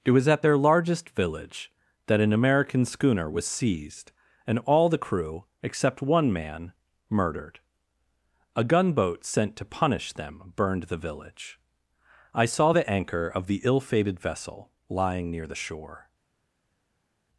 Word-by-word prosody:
It 130 - +3
was 130 +2 +5
at 150 0 +4
their 150 -2 +6
largest 165 +3 +3
village 80 -4 -5 0.3
that 105 -1 +3
an 105 0 +4
American 130 +2 +3
schooner 120 - 0
was - - -4
seized 85 -11 -4 0.3
and 115 +2 0
all 155 +7 +5
the 160 -3 -1
crew 85 -2 -5
except 130 +2 -2
one 145 -3 +3
man 80 +1 -8 0.4
murdered. 95 -7 -2 1.0
A 115 - +1
gunboat 165 - +2
sent - - -1
to - - -11
punish - - -1
them 90 0 -13
burned 95 -4 -1
the 90 - -6
village. 80 - -12 0.8
I 115 - +4
saw 155 +8 +4
the 170 -8 +2
anchor 85 -4 -2
of 95 0 -6
the 100 -1 -2
ill 130 +2 +3
fated 105 -8 -1
vessel - - -9 0.2
lying 90 -2 -2
near 80 -1 -8
the - - -12
shore. 80 -2 -10
105 Hz, 145 wpm, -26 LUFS, 90-140 Hz, 1.0 s, their